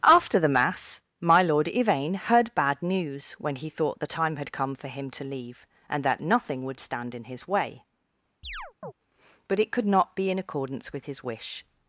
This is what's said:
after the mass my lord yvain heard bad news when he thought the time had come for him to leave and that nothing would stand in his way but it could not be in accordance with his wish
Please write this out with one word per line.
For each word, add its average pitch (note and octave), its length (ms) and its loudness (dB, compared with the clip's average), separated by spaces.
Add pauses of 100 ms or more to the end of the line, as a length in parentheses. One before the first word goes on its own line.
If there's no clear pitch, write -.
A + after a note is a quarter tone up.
after E4 360 6
the D#3 100 4
mass C#3 500 0 (240)
my E3+ 200 8
lord D3+ 240 2
yvain F3+ 480 0
heard A#3 400 2
bad C#3+ 260 0
news E3+ 520 -4
when C#3+ 240 -4
he D3+ 120 -8
thought D3+ 300 -2
the D3+ 80 -4
time D#3+ 300 -2
had C#3+ 140 -6
come C#3 220 -2
for C3+ 140 -12
him C3+ 240 -8
to - 120 -10
leave C3 440 -10 (200)
and C#3+ 160 -4
that C3 160 2
nothing D3+ 460 -2
would C3 140 -6
stand A#2+ 340 -6
in A#2+ 120 -12
his B2+ 220 -12
way C3+ 380 -2 (1600)
but F#3+ 100 0
it G#3+ 140 0
could A3 160 0
not G3 260 2
be F#3+ 160 -2
in F#3 80 -2
accordance C3+ 540 -6
with C#3 140 -10
his C#3 180 -12
wish - 400 -10 (240)